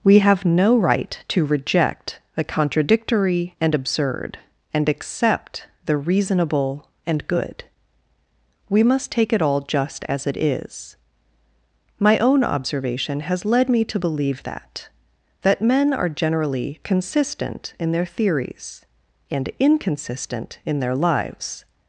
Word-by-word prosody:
We 200 +1 +9
have 200 -2 +4
no 185 +7 +5
right 210 -8 +1
to 175 -5 +2
reject 145 -2 0 0.2
the - - 0
contradictory 175 - +1
and 160 -1 +3
absurd 135 -1 -2 0.3
and 150 0 +2
accept 150 - -1 0.2
the 150 - +2
reasonable 155 -4 0 0.2
and 155 -3 -2
good. - - -3 1.0
We 210 +2 +4
must 260 +3 +2
take 225 -2 +1
it 220 - +2
all 140 -2 +2
just 140 0 -3
as 140 0 -3
it 140 - -2
is. 150 -4 -3 1.0
My 210 +1 +6
own 265 +3 +4
observation 140 - -2
has 180 +4 -3
led 245 +4 +3
me 235 -2 +4
to 210 - -3
believe 145 -6 -2
that - - -10 0.5
that 195 +2 +3
men 275 +5 +3
are 180 -9 0
generally 155 -3 -2
consistent 200 +10 -2
in 165 -1 -1
their 170 +2 0
theories 175 - -3 0.5
and 135 -2 -3
inconsistent 145 - -1
in 150 -2 -1
their 125 0 -1
lives. 170 +2 -2
165 Hz, 130 wpm, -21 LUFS, 145-205 Hz, 1.0 s, We